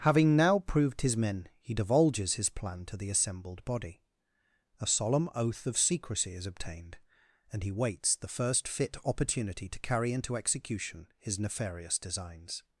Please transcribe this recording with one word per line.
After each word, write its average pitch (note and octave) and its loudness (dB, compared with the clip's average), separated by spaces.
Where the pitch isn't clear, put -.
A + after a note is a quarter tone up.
Having D#3 8
now F3 6
proved D3 2
his B2 2
men, G2+ 0
he A#2 -6
divulges A2+ 4
his - 0
plan F2+ -6
to - -10
the G2 -6
assembled F#2 -2
body; G#2+ -6
a A2 -4
solemn C#3 2
oath A#2 -2
of B2 -2
secrecy - 0
is F2+ -8
obtained, E2+ -8
and G#2 -4
he G2 -2
waits G#2 0
the - -12
first B2+ -2
fit - -4
opportunity A2 -2
to - -10
carry A#2+ 0
into B2 -2
execution G#2+ -4
his G2+ -4
nefarious F#2 -4
designs. F2 -10